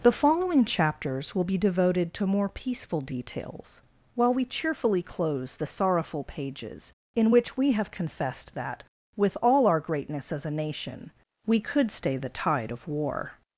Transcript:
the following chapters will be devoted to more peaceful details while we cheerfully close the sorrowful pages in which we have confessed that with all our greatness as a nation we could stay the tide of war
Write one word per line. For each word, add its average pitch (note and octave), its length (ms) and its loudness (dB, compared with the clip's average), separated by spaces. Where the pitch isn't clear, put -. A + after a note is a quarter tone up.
the A#3+ 80 8
following D#4+ 540 4
chapters D3 680 -2
will F3+ 80 2
be F#3 160 0
devoted F3+ 560 2
to G#3 100 -2
more G3 240 0
peaceful - 520 -6
details - 840 -8
while A#3+ 180 2
we B3+ 120 0
cheerfully A#3+ 580 0
close C#3+ 520 -4
the - 120 -4
sorrowful F3 560 0
pages - 680 -10
in A3 160 4
which A#3+ 280 4
we C4+ 160 2
have G#3 180 -2
confessed - 640 -6
that B2+ 300 -8
with G3+ 260 2
all B3+ 240 6
our D#3+ 140 4
greatness D3 500 -4
as D3 140 -6
a D3+ 60 -2
nation D3+ 600 -6
we A3+ 140 4
could A#3+ 320 0
stay C3+ 240 -2
the C3+ 140 -4
tide B2 420 -2
of A#2+ 160 -10
war D3 520 -4